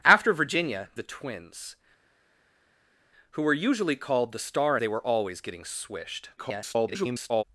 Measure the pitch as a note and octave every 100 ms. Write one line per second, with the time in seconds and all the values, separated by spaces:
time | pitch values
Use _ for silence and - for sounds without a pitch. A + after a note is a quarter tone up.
0 | D#3+ G#3 A#3 D#3+ D3 D#3 E3 G2 G2+ -
1 | - - C#3 G2+ E2+ - - - _ _
2 | _ _ _ _ _ _ _ _ _ _
3 | _ _ _ - D3+ D3 A3 A#3+ F3+ C3+
4 | - B2+ A#2 A2 - D3 D3 C3 A2+ G#2+
5 | - A2+ G2 F2+ - F2 E2+ - - F2+
6 | D#2+ - - - - G#2 - A#2 A2 F#3
7 | D3+ B2 - A2+ G#2+